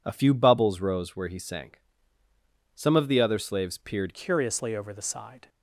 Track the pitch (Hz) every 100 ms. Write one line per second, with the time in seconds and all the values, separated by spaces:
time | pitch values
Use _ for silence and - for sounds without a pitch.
0 | - - 139 131 127 120 110 90 95 92
1 | 87 - 87 90 - 87 65 _ _ _
2 | _ _ _ _ _ _ _ - 151 156
3 | 143 131 113 107 - 98 92 - - 104
4 | 95 - - 175 120 - 117 107 104 104
5 | - 120 110 123 - _